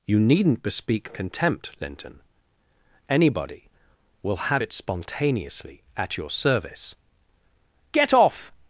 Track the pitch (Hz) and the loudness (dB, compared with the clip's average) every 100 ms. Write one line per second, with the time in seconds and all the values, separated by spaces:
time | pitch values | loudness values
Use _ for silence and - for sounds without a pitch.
0 | - 107 110 170 190 117 101 - - 113 | 2 4 4 4 4 2 -2 -4 -2 -4
1 | - - 95 - 165 104 - - 73 69 | -4 -10 -8 -2 -2 -2 -10 -12 -12 -12
2 | 65 - _ _ _ _ _ _ _ _ | -16 -18 _ _ _ _ _ _ _ _
3 | _ 143 160 95 71 - _ _ _ _ | _ 4 4 2 -8 -12 _ _ _ _
4 | _ _ 95 95 - 139 110 - - 90 | _ _ -4 -4 -2 -2 -2 -6 -4 -6
5 | 85 - 147 120 71 - - 69 _ - | -6 -2 0 0 -4 -10 -12 -20 _ -8
6 | 92 - 76 - 139 120 73 - - - | -6 -6 -6 0 2 2 -2 -10 -12 -12
7 | _ _ _ _ _ _ _ _ _ 294 | _ _ _ _ _ _ _ _ _ 0
8 | 294 254 175 - - - | 4 6 6 4 -20 -20